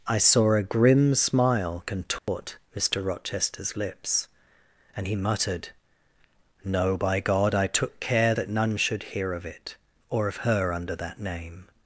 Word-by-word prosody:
I 115 - +1
saw 110 0 +7
a 105 - +2
grim 130 +7 +5
smile 120 -10 +2
contort 95 -2 -6 0.2
Mister 100 - 0
Rochester's 95 -2 -3
lips, - - -2 0.7
and 100 - -6
he 105 +3 -3
muttered, 100 -3 -2 0.9
"No, 95 -1 0
by 95 +1 0
God! 100 +1 +1
I 100 -1 +2
took - - -1
care 115 -2 +2
that 110 -3 -3
none 110 0 -1
should 105 0 0
hear 95 -2 -5
of 85 - -8
it, - - -12 0.3
or 110 -3 0
of 100 - -7
her 100 -6 +1
under 85 0 -5
that 85 +1 -9
name." 90 -1 -10
100 Hz, 150 wpm, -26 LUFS, 95-110 Hz, 0.9 s, saw